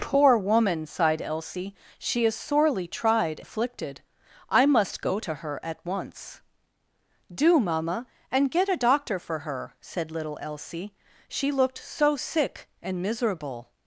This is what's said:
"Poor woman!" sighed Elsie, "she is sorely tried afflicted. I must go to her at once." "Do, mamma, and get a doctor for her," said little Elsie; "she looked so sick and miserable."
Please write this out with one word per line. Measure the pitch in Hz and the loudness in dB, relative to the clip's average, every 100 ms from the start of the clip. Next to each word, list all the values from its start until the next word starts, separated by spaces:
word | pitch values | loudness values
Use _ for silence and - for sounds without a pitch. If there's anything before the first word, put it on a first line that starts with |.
"Poor | - 277 285 | 2 6 6
woman!" | 233 190 220 220 160 156 | 6 4 2 2 0 -6
sighed | - 160 160 | 0 2 2
Elsie, | 139 156 - 180 196 - - _ | -2 -6 -6 -8 -8 -12 -20 _
"she | - 240 | -4 0
is | 226 | 0
sorely | 220 - 294 302 214 180 | -2 0 2 2 0 -4
tried | - 220 226 165 156 | -2 0 2 0 -4
afflicted. | - - 247 - 147 139 _ _ _ - - | -8 -4 -4 -4 -10 -10 _ _ _ -20 0
I | 208 285 | 4 6
must | 262 196 - | 4 2 -2
go | - 202 | -2 -2
to | - 147 | -4 -6
her | 156 143 | -6 -6
at | - 160 175 | -6 -8 -6
once." | 190 117 - - - _ _ _ _ _ _ _ _ _ | -6 -6 -12 -18 -20 _ _ _ _ _ _ _ _ _
"Do, | 175 311 339 | 2 4 6
mamma, | 190 160 165 196 254 _ _ | 4 0 -2 -4 -8 _ _
and | 262 277 | 2 2
get | 320 381 | 2 2
a | 349 | 2
doctor | 240 285 - 185 | 2 2 0 -6
for | - 156 151 | -2 -6 -4
her," | 131 123 _ | -6 -8 _
said | - - 156 | -8 -6 -4
little | 160 156 151 | -4 -6 -6
Elsie; | 151 151 - 170 202 _ _ _ _ | -8 -10 -8 -8 -8 _ _ _ _
"she | - 277 | -4 -2
looked | 269 262 - | 2 0 0
so | - - 294 294 | -16 2 2 2
sick | - 330 247 - - _ | -2 -2 -2 -4 -20 _
and | 190 185 | -6 -4
miserable." | 185 233 233 175 147 120 120 _ | -4 -2 -2 -2 -6 -8 -12 _